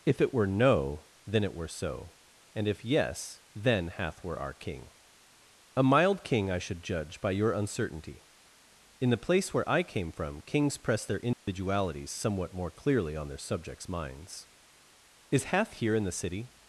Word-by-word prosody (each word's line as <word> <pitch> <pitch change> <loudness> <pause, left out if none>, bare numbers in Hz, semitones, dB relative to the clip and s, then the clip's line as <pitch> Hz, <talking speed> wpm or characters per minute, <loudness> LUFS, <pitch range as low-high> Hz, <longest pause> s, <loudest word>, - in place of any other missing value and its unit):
If - - +4
it - - +4
were 105 - +4
no 95 - +4 0.2
then 110 +1 +2
it 95 - -2
were 85 -1 -7
so, - - -7 0.4
and 105 -1 -2
if 105 -3 -1
yes - - 0
then 105 -6 +2
Hath 85 - -6
were - - -6
our - - -6
king." - - -11 0.8
"A 130 - +6
mild 175 +9 +7
king 100 -3 +1
I 90 - 0
should 85 -1 -6
judge 85 -1 -5
by 95 - 0
your 105 +4 +3
uncertainty. 100 -6 -4 0.8
In 125 - +4
the 120 - +2
place 185 +2 +3
where - - +1
I 165 +5 +4
came 85 - -4
from 75 -2 -7
kings 145 - +1
press 110 - 0
their 100 -3 -2
individualities 95 - -2
somewhat 95 -5 -2
more 90 -2 -5
clearly 110 - +1
on 75 -2 -6
their 70 -1 -10
subjects' - - -7
minds. 80 0 -8 0.8
Is 140 +4 +2
Hath 210 +5 +3
here 110 -2 +1
in 110 -1 +3
the 90 - -3
city? 100 +6 -5
100 Hz, 175 wpm, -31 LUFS, 85-120 Hz, 0.8 s, mild